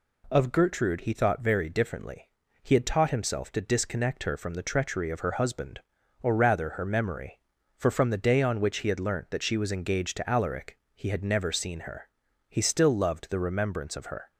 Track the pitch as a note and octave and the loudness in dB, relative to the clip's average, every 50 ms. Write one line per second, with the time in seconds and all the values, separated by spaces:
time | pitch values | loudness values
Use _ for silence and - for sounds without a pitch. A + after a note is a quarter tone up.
0 | _ _ _ _ - - C3 C#3+ C3 B2 - E3 F3 F3+ - - B2 F#2+ E2+ E2+ | _ _ _ _ -12 2 2 2 2 4 2 2 2 2 2 -2 0 0 0 -2
1 | - A2+ G#2+ - A#2 G#2 - - A#2+ A2+ A2 G2 E2 D#2 F2+ A2+ A#2 - - C2 | -4 -6 -2 0 2 0 0 0 0 0 0 0 0 -2 0 0 0 0 -2 -12
2 | G#1+ A#1 B1+ - - _ _ _ _ _ _ _ _ - C3+ B2 B2+ - - D#3+ | -10 -12 -14 -14 -18 _ _ _ _ _ _ _ _ 4 4 4 4 2 2 2
3 | D#3+ D3+ D3 A#2 G2 - - C2+ C2 - - A2 F#2 - A#2+ A#2 - - - A#2 | 2 2 0 -2 -2 -4 -4 -6 -8 -4 -6 -6 -2 0 0 0 0 -2 -2 0
4 | A#2+ B2+ B2+ - - F#2 D2+ - - F2 E2+ F2 F2 - - C#3 C3+ - - F#2+ | 0 -2 -2 -2 -4 -4 -4 -4 -6 -6 -6 -6 -6 -2 -2 -2 -2 0 -4 -4
5 | F2 D#2+ D#2+ - - F2+ - - B2 B2 - - C#2 C2+ - - _ _ _ _ | -2 -2 -4 -2 -2 -2 0 0 -2 -2 -2 -6 -10 -10 -10 -18 _ _ _ _
6 | _ _ _ _ - B2 A2+ A2 A#2 A#2+ A2 E2+ D#2+ D#2 - - F2+ G2 G#2 A2+ | _ _ _ _ 0 2 4 6 6 6 6 4 0 -4 -4 -6 -4 0 0 0
7 | A2+ F#2+ D#2 B1+ C2 - - _ _ _ _ _ _ _ _ _ - B2 - - | 0 -2 -4 -6 -10 -12 -16 _ _ _ _ _ _ _ _ _ 0 2 4 4
8 | C3+ A#2+ A2 G2 - A#2+ B2 C3+ C3+ B2 A#2 G#2+ G#2 G#2 - - - G#2+ F#2+ F#2 | 2 2 2 2 4 4 4 6 4 2 2 2 2 0 0 0 0 0 0 0
9 | F#2 G#2 G2 D#2+ - _ - - - - A2+ A2 G#2 G2 G2+ F#2 F2 G2+ G2 F#2 | 0 -2 -2 -2 -4 _ -6 -4 -2 0 0 0 0 -2 -2 -4 -2 0 0 0
10 | F2+ - - - - - B2 B2 G2+ D#2+ B1+ C2+ - - - _ _ _ _ _ | 0 -2 -4 -6 -2 0 0 0 0 0 -4 -6 -10 -14 -20 _ _ _ _ _
11 | - G2+ G2+ F2+ G2 G2+ G#2+ G#2+ F#2 E2+ - - - F#2 E2+ E2 - - A1+ - | -4 -4 -2 -2 0 0 0 0 0 0 -2 -2 -4 -6 -8 -8 -10 -10 -12 -12
12 | - _ _ _ _ _ _ _ _ _ - A2+ A2 - - - E3 D3+ B2 G2+ | -16 _ _ _ _ _ _ _ _ _ -2 0 0 2 4 4 4 6 6 4
13 | G2 F2 D#2+ D#2 - - G2 F#2 F2+ F2+ F#2 G2+ G#2 G#2 F2+ E2+ C#2+ D2 - - | 2 2 0 -4 -4 -4 -2 -2 0 0 0 0 -2 -2 -2 -6 -6 -6 -10 -10
14 | - - - - - _ _ | -8 -8 -10 -10 -10 _ _